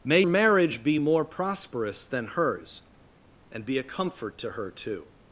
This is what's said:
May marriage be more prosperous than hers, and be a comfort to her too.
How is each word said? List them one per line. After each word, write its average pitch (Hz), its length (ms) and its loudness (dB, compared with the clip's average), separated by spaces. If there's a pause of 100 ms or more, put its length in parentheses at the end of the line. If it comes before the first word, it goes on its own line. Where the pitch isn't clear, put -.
May 156 220 6
marriage 180 580 4
be 151 160 2
more 151 280 2
prosperous 143 800 -6
than 117 220 -4
hers, - 540 -2 (680)
and 110 140 -10
be 131 140 -2
a 131 40 -2
comfort 131 560 -6
to 113 120 -6
her 95 200 -8
too. 90 420 -8 (180)